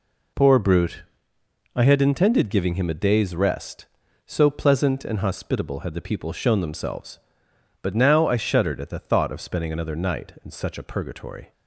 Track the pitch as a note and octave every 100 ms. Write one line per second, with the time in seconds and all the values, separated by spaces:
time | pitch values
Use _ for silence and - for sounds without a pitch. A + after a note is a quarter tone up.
0 | _ _ _ - C#3 C3 G2 F2+ F2 -
1 | - _ _ _ _ _ _ - B2 C#3
2 | C#3 C#3 G3+ A#3 A2 G2+ F2 E2+ F2 D#2+
3 | G2+ G#2+ F#2+ F2 F#2+ - - - - _
4 | _ _ _ - D3 - C#3+ C3+ C#3+ C3
5 | - G#2+ F#2+ - - A#2 D2+ C#2+ F2 D#2+
6 | - G2+ D#2+ - B2+ G#2+ E2 D2+ C#2+ G1+
7 | - - _ _ _ _ _ _ G2 G2+
8 | C3 D3+ D#3+ A#2 - C3 F2 C2+ C#2+ E2+
9 | _ G2 D2 D2 - F2 E2 D#2+ D#2 D#2
10 | F#2 C#2 - - F2 - F2 - - G2+
11 | C#2+ - B1 G1+ - _